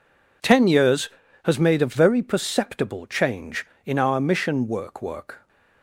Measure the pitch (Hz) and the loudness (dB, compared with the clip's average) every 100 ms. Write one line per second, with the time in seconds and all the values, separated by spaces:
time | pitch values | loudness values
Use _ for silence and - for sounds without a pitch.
0 | _ _ _ _ - 254 214 143 135 143 | _ _ _ _ 2 4 6 6 4 2
1 | - _ _ _ - 147 165 160 139 127 | -4 _ _ _ -4 2 2 2 0 4
2 | 170 240 - 196 - - 208 - 123 - | 2 2 -2 -4 -2 -4 -4 -6 -6 -6
3 | - - 151 95 82 78 - _ - 139 | -10 -2 -2 -2 -10 -12 -12 _ -6 -2
4 | 131 135 143 180 - 143 113 110 87 - | 0 0 0 -2 -2 -4 -4 -6 -8 -12
5 | 90 78 - - _ _ _ _ | -10 -10 -16 -20 _ _ _ _